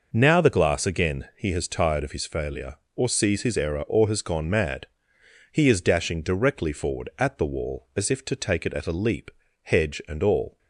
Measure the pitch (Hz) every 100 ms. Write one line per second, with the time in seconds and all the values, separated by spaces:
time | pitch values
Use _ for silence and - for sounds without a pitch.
0 | _ 113 139 175 151 - 78 71 101 87
1 | 82 69 - _ 98 87 - - 85 76
2 | 73 76 - 80 73 71 67 - _ -
3 | 127 - 104 101 123 104 73 73 - 110
4 | 104 107 - 82 78 107 82 65 - _
5 | _ _ _ - _ - 143 98 98 85
6 | - 82 76 92 131 - 80 71 76 64
7 | 65 - 139 - 78 67 62 65 _ -
8 | 101 135 - 135 - 85 - 71 - 82
9 | 113 73 - _ _ _ - 92 78 -
10 | - 76 98 80 - _